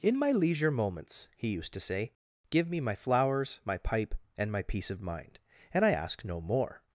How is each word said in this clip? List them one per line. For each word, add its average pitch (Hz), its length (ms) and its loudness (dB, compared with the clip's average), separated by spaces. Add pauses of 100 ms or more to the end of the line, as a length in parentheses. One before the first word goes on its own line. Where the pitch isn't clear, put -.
"In 233 160 4
my 285 140 2
leisure 165 400 4
moments," 98 560 -2 (100)
he 117 120 -2
used 87 240 -4
to 98 60 -6
say, 98 320 -4 (380)
"give 170 200 0
me 170 100 -2
my 117 160 0
flowers, 135 680 2
my 95 140 -2
pipe, - 360 0 (240)
and 104 140 -2
my 101 100 -2
peace - 280 -2
of 98 120 -6
mind 85 380 -8 (340)
and 202 120 4
I 208 60 4
ask 82 340 -2
no 85 160 -4
more." 107 420 -2 (140)